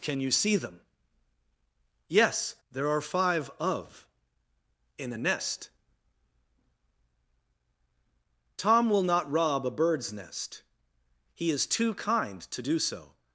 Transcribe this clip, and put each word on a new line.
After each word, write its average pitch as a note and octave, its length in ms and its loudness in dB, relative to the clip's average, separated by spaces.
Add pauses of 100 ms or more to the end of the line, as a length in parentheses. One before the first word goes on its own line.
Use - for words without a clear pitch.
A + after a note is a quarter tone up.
Can C#3 180 -4
you C3+ 120 0
see G#3+ 240 2
them? A#2+ 260 -4 (1300)
Yes; - 480 2 (160)
there C3+ 180 -2
are D3+ 120 2
five F3+ 480 0 (100)
of D#3 480 -4 (880)
in B2+ 160 -6
a A2+ 60 -6
nest. - 520 -4 (3000)
Tom A#3 320 4
will G3+ 140 4
not F3 260 2
rob C#3+ 360 2
a B2 40 2
bird's C3+ 420 0
nest. - 520 -12 (720)
He E3+ 160 0
is C#3+ 160 0
too A3+ 280 0
kind C3+ 460 -2
to - 220 -10
do C#3+ 180 0
so. D#2+ 380 -6 (180)